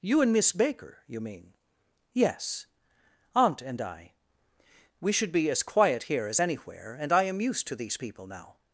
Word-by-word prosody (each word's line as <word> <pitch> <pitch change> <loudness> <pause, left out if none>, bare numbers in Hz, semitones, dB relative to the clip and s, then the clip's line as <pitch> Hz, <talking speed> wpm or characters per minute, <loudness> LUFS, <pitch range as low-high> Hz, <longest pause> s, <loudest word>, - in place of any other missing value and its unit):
"You 270 +11 +3
and 245 -5 +4
Miss 220 -2 +6
Baker, 235 +9 -2
you 115 - -9
mean?" 95 -5 -12 0.6
"Yes; - - 0 0.7
aunt - - +4
and 125 -1 -9
I. 90 -6 -10 0.9
We 195 +4 0
should 215 +1 +1
be 165 -3 +2
as - - +2
quiet 200 - +3
here 105 - -3
as 110 - +2
anywhere, 145 -9 -4
and 150 +4 -7
I 180 +2 +6
am 190 +1 -4
used 250 +1 -1
to - - -5
these 115 -3 -5
people 105 -7 -10
now." 95 -3 -16
150 Hz, 180 wpm, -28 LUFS, -, 0.9 s, Miss